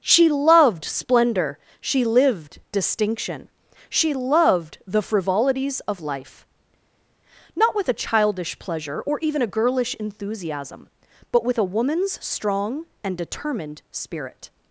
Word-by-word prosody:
"She 335 -1 +7
loved 290 - +6
splendor, 220 - +1 0.2
she 265 -3 +1
lived 230 - +2
distinction, 215 +3 -2 0.4
she 320 -2 +3
loved 260 - +2
the 215 +3 +1
frivolities 235 +8 0
of 205 -3 -5
life. 140 -4 -8 1.1
Not 450 +1 +3
with 400 -7 -2
a - - +4
childish 210 -6 0
pleasure 160 -5 -5
or 295 0 -2
even 305 -2 -1
a 245 - +2
girlish 245 +4 0
enthusiasm, 200 -9 -7 0.4
but 240 -1 +3
with 250 0 0
a 220 - +3
woman's 275 - -1
strong 210 +10 -3 0.2
and 185 -2 -4
determined 175 - -6
spirit. - - -8
225 Hz, 120 wpm, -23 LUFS, 185-270 Hz, 1.1 s, She